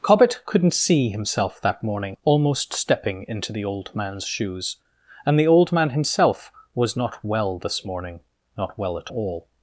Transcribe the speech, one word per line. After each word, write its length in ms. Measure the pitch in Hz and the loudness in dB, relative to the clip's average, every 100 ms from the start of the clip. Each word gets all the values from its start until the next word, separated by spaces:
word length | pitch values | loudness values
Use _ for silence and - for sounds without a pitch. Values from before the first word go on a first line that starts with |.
Cobbett 400 | - 160 240 - - | 4 6 6 4 0
couldn't 260 | 196 170 | 2 4
see 360 | - - 160 120 | 2 2 2 2
himself 520 | 101 104 - 98 - | -2 -4 -2 -2 0
that 220 | 101 - | -2 -2
morning 340 | 110 104 98 95 | -4 -4 -6 -2
almost 500 | 151 147 147 135 - | 2 4 4 0 -4
stepping 500 | - - 127 107 95 101 | -6 -2 0 0 -6 -8
into 260 | 107 - | -8 -6
the 100 | 107 | -4
old 280 | 101 98 95 | -4 -4 -6
man's 320 | 107 101 98 | -6 -6 -8
shoes, 520 | - - 104 92 - - _ _ _ - - | -8 -4 -4 -4 -8 -12 _ _ _ -6 0
and 120 | 151 | 2
the 80 | 156 | 6
old 240 | 170 175 | 6 6
man 200 | 170 156 | 2 0
himself 600 | 131 147 - 147 95 - - _ | 0 -2 2 2 2 -10 -20 _
was 240 | 120 117 127 | -2 -2 -2
not 220 | 120 - | -6 -6
well 360 | 104 110 101 90 | -4 -2 -2 -4
this 260 | 101 - | -6 -6
morning 360 | 98 90 90 85 _ _ _ - | -6 -8 -8 -14 _ _ _ -8
not 200 | 95 - | -8 -4
well 200 | 95 85 | -6 -6
at 140 | - | -8
all. 400 | 120 101 85 _ _ | -6 -6 -8 _ _